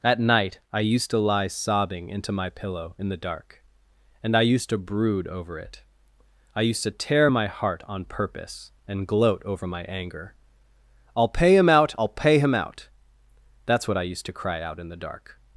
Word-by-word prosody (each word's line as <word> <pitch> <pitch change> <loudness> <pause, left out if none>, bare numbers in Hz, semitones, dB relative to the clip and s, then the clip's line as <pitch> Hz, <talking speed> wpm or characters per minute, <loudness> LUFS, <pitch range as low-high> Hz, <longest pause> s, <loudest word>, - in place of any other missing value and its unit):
At 120 +1 +4
night 115 -5 +3
I 105 - 0
used 115 +3 +1
to 115 - +2
lie 100 -2 +1
sobbing 95 -5 -2
into 100 +2 -7
my 95 -2 -3
pillow 90 -2 -9
in 100 +1 -5
the 95 - -5
dark, - - -10 0.6
and 110 +1 0
I 115 - +7
used 120 +1 +2
to 110 - 0
brood 100 0 -2
over 85 -3 -10
it; - - -17 0.7
I 110 - -1
used 110 0 +1
to 110 - -2
tear 150 +4 +3
my 115 -6 +2
heart 90 - -4
on 95 -3 -9
purpose - - -8 0.2
and 95 -1 -6
gloat 105 -1 +2
over 95 -2 -6
my 85 -1 -7
anger. 90 -2 -10 0.8
'I'll 115 0 +5
pay 175 +3 +5
him 190 -3 +8
out, 150 -2 +7
I'll 110 -1 -1
pay 150 +4 +5
him 140 -2 +3
out!' 120 - -4 0.8
That's 120 0 +1
what 105 -3 0
I 90 - -2
used 90 +1 -8
to 95 - -12
cry 90 -4 -4
out 80 0 -8
in 85 -1 -13
the 85 - -14
dark. - - -14
100 Hz, 195 wpm, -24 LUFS, 90-115 Hz, 0.8 s, him